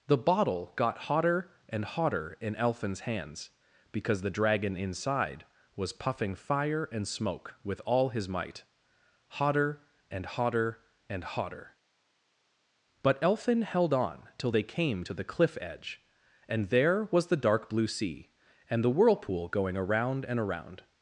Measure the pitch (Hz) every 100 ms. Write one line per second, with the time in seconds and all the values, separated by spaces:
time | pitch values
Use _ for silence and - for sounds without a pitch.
0 | - 143 139 190 165 90 90 - 117 -
1 | - 151 165 175 - _ - 110 104 -
2 | 165 90 80 - 110 107 120 117 101 95
3 | - 110 76 78 - _ _ _ _ 110
4 | - 101 98 104 107 107 101 90 95 90
5 | 135 139 85 71 - _ _ - 92 -
6 | 131 - 101 95 - 143 147 156 160 113
7 | 101 - 104 85 - - 101 95 - 127
8 | 131 113 92 92 80 - _ _ _ _
9 | _ _ _ - 143 147 147 147 _ _
10 | _ 98 87 - 120 117 113 113 _ _
11 | _ 98 85 - 92 87 - _ _ _
12 | _ _ _ _ _ _ _ _ _ _
13 | 139 139 165 214 - 233 208 180 175 135
14 | 104 67 - - 127 110 - - 165 95
15 | 87 90 95 - 165 - 87 73 - -
16 | _ _ _ _ - 113 98 123 151 190
17 | 214 175 170 165 113 110 - 110 110 -
18 | 98 67 - _ _ _ _ 117 120 139
19 | 233 208 - 90 87 104 95 95 92 107
20 | 123 135 127 120 104 85 - 90 _ _